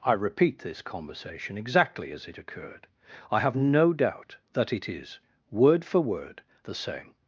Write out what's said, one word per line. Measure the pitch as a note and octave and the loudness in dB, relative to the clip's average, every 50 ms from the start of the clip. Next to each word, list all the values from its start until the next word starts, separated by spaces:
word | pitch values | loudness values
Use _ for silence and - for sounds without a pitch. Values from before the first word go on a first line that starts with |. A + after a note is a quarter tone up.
| - | 2
"I | C3 A#2 | 2 2
repeat | G2 G#2 G2+ - - F3+ F3 - - | 2 0 -4 2 2 0 0 0 -6
this | - F2 - - | -12 -12 -12 -12
conversation | - - - F2 D#2 D2 - - - - E2 - - - G2 | -12 -10 -10 -10 -10 -10 -12 -12 -14 -14 -12 -12 -10 -10 -8
exactly | G#2 A2 A#2+ B2+ F3+ - - _ - E2 C#2 | -8 -8 2 2 2 2 2 _ -12 -10 -10
as | D2 C#2+ - | -10 -12 -14
it | - - | -16 -16
occurred. | - - - - - D2 C#2 - - - _ _ _ _ _ - - - - | -16 -16 -16 -14 -14 -14 -14 -16 -20 -20 _ _ _ _ _ -20 -20 -6 -2
I | - G#2+ | -2 2
have | - C#3 B2 | 2 2 2
no | C3+ C3+ C#3+ C#3+ D3+ E3 E3+ | 2 2 4 6 6 6 6
doubt | E3+ C#3+ C3 G#2 - - - - - _ _ _ _ | 4 2 0 0 0 -4 -18 -20 -20 _ _ _ _
that | C3 A2+ - | -2 0 0
it | A#2 G2+ - | -2 -6 -4
is, | - F2+ D#2+ - - - - _ _ _ _ _ _ | -8 -10 -10 -12 -16 -20 -20 _ _ _ _ _ _
word | - G#2 B2+ C#3+ E3 E3+ E3 | 2 6 6 8 6 6 0
for | - - F#3 | 0 0 0
word, | D#3 A#2 F#2+ D#2+ C#2 C#2+ - - _ _ _ _ _ | 2 2 -4 -4 -6 -12 -16 -20 _ _ _ _ _
the | - F#2+ | -12 -10
same. | - - - D2+ C2+ C#2+ - _ _ _ | -8 -8 -8 -8 -10 -12 -18 _ _ _